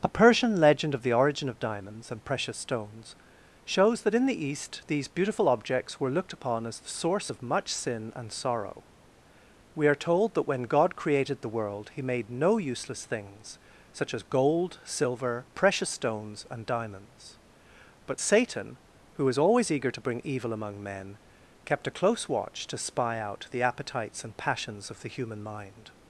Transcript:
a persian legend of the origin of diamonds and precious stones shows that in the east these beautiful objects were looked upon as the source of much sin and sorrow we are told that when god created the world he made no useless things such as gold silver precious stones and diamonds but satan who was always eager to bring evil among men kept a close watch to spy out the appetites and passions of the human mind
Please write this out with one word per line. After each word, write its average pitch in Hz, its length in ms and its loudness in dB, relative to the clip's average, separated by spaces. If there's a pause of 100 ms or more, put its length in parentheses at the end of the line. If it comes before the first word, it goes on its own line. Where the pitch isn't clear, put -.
a - 60 4
persian 226 500 6
legend 151 360 6
of 117 80 -8
the 123 100 2
origin 143 340 2
of 120 120 -6
diamonds 107 520 -6
and 110 140 -10
precious - 320 -4
stones 110 580 -8 (480)
shows 214 380 4
that 208 140 2
in 247 100 4
the 220 200 0
east - 420 -8
these 147 200 -2
beautiful 202 400 2
objects 123 520 0
were 135 100 0
looked 160 240 -2
upon 117 320 -4
as 113 140 -8
the - 100 -16
source 185 400 -2
of 120 140 -8
much 131 320 -2
sin 113 420 -6
and 113 160 -10
sorrow 117 540 -4 (920)
we 151 120 4
are 147 80 6
told 175 400 2
that 151 120 2
when 131 160 0
god 151 320 4
created 139 460 0
the 117 80 -6
world 107 440 -4
he - 80 -8
made 123 280 -2
no 151 280 2
useless 127 460 -6
things 101 560 -10 (320)
such - 220 -4
as 117 100 -6
gold 156 600 2
silver 123 680 -2
precious 190 360 2
stones 107 600 -4
and 117 160 -10
diamonds 107 720 -8 (680)
but - 160 -6
satan 123 580 2 (360)
who 139 120 0
was 127 120 4
always 208 340 4
eager 131 180 0
to - 120 -8
bring 117 220 -4
evil 117 300 -4
among 104 300 -8
men 98 340 -10 (480)
kept 143 220 -2
a 127 40 -4
close 214 380 0
watch - 400 -4
to - 100 -8
spy 117 400 -2
out 104 320 -8
the 123 120 -2
appetites - 600 -2
and 110 120 -12
passions 113 540 -4
of 107 100 -14
the - 80 -10
human 110 340 -8
mind 104 480 -12 (200)